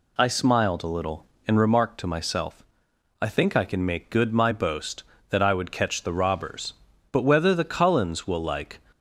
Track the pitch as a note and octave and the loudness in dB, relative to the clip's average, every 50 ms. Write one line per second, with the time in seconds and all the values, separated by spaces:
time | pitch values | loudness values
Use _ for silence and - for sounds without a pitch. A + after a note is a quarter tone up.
0 | _ _ _ - B2 B2 - - - B2+ A#2+ A#2+ A2 G2 F2 - - E2 E2 E2+ | _ _ _ 0 2 2 2 0 2 2 4 4 2 2 0 -2 -4 -4 -4 -4
1 | D#2+ D#2+ D#2 D#2 - _ _ _ _ - A2 G#2+ A2 A2 A#2 A#2+ A#2 A2+ - - | -4 -6 -8 -8 -12 _ _ _ _ 2 4 4 4 4 4 2 2 0 -4 -8
2 | - F2+ E2 E2 - - - F2+ D#2+ E2 - _ _ _ _ _ _ _ _ _ | -6 -6 -6 -4 -6 -4 -4 -4 -6 -6 -10 _ _ _ _ _ _ _ _ _
3 | _ _ _ _ - G#2+ - - F3 G3 - A#2+ G2 - - F#2 F#2 F2 F2 E2+ | _ _ _ _ -6 -2 0 0 0 2 2 0 0 0 -2 -2 0 0 -2 -4
4 | - _ - A2+ A#2 A2+ A2+ A2+ A2+ A#2 A2+ G#2 F#2+ E2 D2+ D2+ - - - - | -6 _ 0 0 0 2 2 2 2 2 0 -2 -2 -4 -4 -4 -8 -10 -12 -12
5 | - _ _ _ _ _ - G2 G2 G2+ G2 F#2 F2+ - - - G#2 F#2 - - | -16 _ _ _ _ _ 0 2 2 2 2 0 -4 -8 -4 -4 -2 -2 -2 -6
6 | - F#2 E2+ F2+ F#2 F#2+ F#2+ - - - - - - - - _ _ _ _ _ | -6 -4 -2 0 0 0 0 -2 -4 -12 -12 -12 -14 -14 -14 _ _ _ _ _
7 | _ _ - C3+ B2 C3+ D3 D#3 D#3+ F#3+ F#3 E3+ D#3+ - - - E3 F#3 F3+ C3+ | _ _ -4 0 4 4 4 4 4 2 2 2 -2 -4 0 2 2 4 4 2
8 | G2 E2+ E2 - - - F2 E2 E2 D#2+ D2 C#2+ D2 - - - _ _ _ _ | 0 0 -4 -6 -4 -4 -2 -2 -2 -4 -4 -4 -8 -10 -16 -20 _ _ _ _